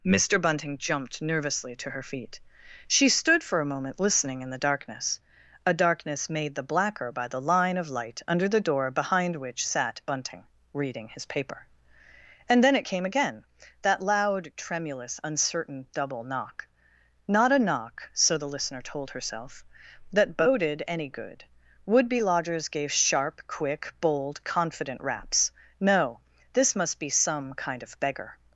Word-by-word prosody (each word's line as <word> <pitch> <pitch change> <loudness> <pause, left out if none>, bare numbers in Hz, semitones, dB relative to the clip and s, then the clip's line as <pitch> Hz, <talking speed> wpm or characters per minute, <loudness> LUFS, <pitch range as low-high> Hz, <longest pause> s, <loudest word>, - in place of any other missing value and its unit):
Mister 195 +1 +5
Bunting 150 -4 -1
jumped 135 +1 -3
nervously 150 -5 -2
to 135 +2 -8
her 135 - -7
feet. 130 0 -11 0.5
She 275 - +7
stood 325 +6 +6
for 175 -4 0
a 145 -1 -3
moment 135 +1 -7
listening 140 -10 +3
in 130 - -10
the 130 - -8
darkness, 140 +1 -1 0.4
a 180 -1 +3
darkness 170 -4 +1
made 150 -3 -4
the 140 - -6
blacker 180 -4 -1
by 125 0 -5
the 130 +1 -6
line 180 +4 +3
of 180 -3 -3
light 120 -4 -7
under 175 +3 +2
the 220 -1 +2
door 135 -1 +1
behind 175 +6 +1
which 130 -5 -4
sat - - -1
Bunting 135 -3 -6 0.3
reading 130 -6 -6
his - - -11
paper. - - -6 0.8
And 245 0 +7
then 270 +1 +8
it - - +2
came 185 -1 -3
again, 275 +10 -1 0.4
that 195 -1 +3
loud, 200 -4 +1
tremulous, 145 -8 -6
uncertain 150 -2 -1
double 140 -5 -5
knock; 130 +1 -7 0.6
not 220 +6 +5
a 280 - +7
knock, 170 - -2
so 165 -2 +5
the 145 -1 -7
listener 140 -2 -4
told 140 +1 -9
herself, 125 +1 -9 0.5
that 205 -3 +3
boded 160 - +2
any 165 -4 -4
good. - - -13 0.4
Would 240 +4 +5
be 245 -2 +1
lodgers 170 -4 0
gave 145 -2 -4
sharp, 145 +2 +3
quick, 150 -1 -5
bold, 145 -3 -1
confident 155 -6 -3
raps. - - +2 0.3
No; 190 - +3 0.3
this 260 -1 +5
must 175 -5 -1
be 150 - -6
some 145 -4 +2
kind 125 -1 -7
of - - -16
beggar. 140 - -4
155 Hz, 160 wpm, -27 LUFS, 135-185 Hz, 0.8 s, then